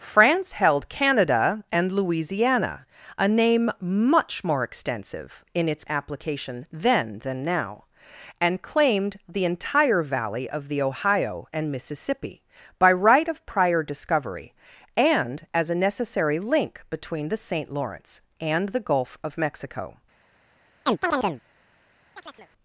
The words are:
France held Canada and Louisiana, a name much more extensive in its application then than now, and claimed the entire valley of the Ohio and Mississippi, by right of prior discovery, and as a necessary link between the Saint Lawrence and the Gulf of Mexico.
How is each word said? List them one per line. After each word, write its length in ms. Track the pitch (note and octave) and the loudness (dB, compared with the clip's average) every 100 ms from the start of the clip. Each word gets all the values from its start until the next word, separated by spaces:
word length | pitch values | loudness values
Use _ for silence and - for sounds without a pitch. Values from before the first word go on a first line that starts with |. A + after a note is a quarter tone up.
France 520 | - G#3+ A3+ F4 F#4 | 2 4 6 4 -2
held 360 | - F#3 C#3+ - | 2 4 4 -2
Canada 720 | - C#4 C4 D#3+ A#2+ B2+ G#3+ - | 0 2 4 4 4 4 0 -2
and 200 | E3+ F#3 | 0 0
Louisiana, 920 | G3 F#3 E3 D#3 G3 A#3+ B3+ A#2+ C#2+ _ - - - | 0 0 -2 -2 0 2 2 0 -6 _ -20 -16 0
a 80 | G3 | 2
name 420 | A3 A#3 A#3 A#3 - | 4 4 4 2 -2
much 640 | F3+ G3 A#3+ D#4+ - - | -2 2 4 4 2 -4
more 200 | F#3 C#3+ | 0 0
extensive 840 | A#2+ - - A2+ - E2 C2+ - _ | 0 -4 -4 -4 -6 -8 -10 -18 _
in 160 | E3+ E3 | -2 -2
its 160 | D3+ - | -2 -4
application 800 | D3 - C#3+ D#3+ C#3+ - B2 C3 | -4 -4 -8 -6 -6 -6 -10 -12
then 480 | D#3 A3 A3 A2+ G#2 | -2 0 2 0 -6
than 240 | C3 C3 | -6 -4
now, 420 | D3 F3 G2+ G#2+ _ _ - - - - | -2 -2 -4 -10 _ _ -20 -20 -20 -2
and 220 | F3 F#3 | 0 0
claimed 540 | - D4+ D4 G3+ G3+ - - | -2 2 4 2 -2 -6 -8
the 160 | F#3+ | -2
entire 560 | F3+ F3 - C#4+ D4 F#3+ | -2 -2 0 2 4 2
valley 480 | D3 C3 A2 A2+ C3 | 2 -2 -2 -4 -4
of 200 | D3+ C#3 | -6 -4
the 120 | C#3+ | -2
Ohio 640 | C3+ C3 - G3+ A#2 F2+ - | -2 0 0 2 0 -4 -8
and 180 | D#3+ D#3 | -6 -4
Mississippi, 720 | C3+ - D3 - C#4 - - _ - - _ | -4 -4 -2 -2 -4 -6 -12 _ -20 -20 _
by 120 | F#3 | 4
right 360 | F#3 G#3 C4+ D#4+ | 6 6 6 4
of 180 | D#4 | -6
prior 380 | - - F3+ E3+ | -6 0 2 2
discovery, 720 | D3+ C#3+ - D#3+ B2+ F2+ D2+ _ - - - - | 0 -6 0 -2 -2 -8 -12 _ -20 -20 -6 0
and 480 | D4 C4 A#2+ C3 - | 2 2 0 -6 -4
as 160 | E3+ E3 | -2 0
a 60 | |
necessary 640 | F3 F#3+ - A#3+ G#3 D#3 D#3 | 0 0 0 -2 0 0 0
link 440 | G#3 D4+ E3 - - | 0 0 0 -8 -10
between 400 | D#3 - D#3+ D3+ | -10 -6 -6 -4
the 80 | F3 | -2
Saint 320 | - E3+ - | -2 -2 -4
Lawrence 520 | C#3+ B2 F2+ - - _ _ | -6 -6 -6 -8 -8 _ _
and 300 | D#3+ D#3+ G3+ | -2 -2 -2
the 120 | - | -4
Gulf 380 | G#3 C#3 B2+ - | 0 -2 -2 -8
of 140 | D#3 E3+ | -10 -4
Mexico. 640 | D#3 - C3+ - F#2 - _ _ _ _ _ _ _ _ - A3+ F4 C#4+ G#3+ C3+ _ _ _ _ _ _ _ - E4+ - F#3+ _ | -4 -4 -8 -10 -12 -14 _ _ _ _ _ _ _ _ -4 -2 0 0 -2 -4 _ _ _ _ _ _ _ -20 -20 -20 -20 _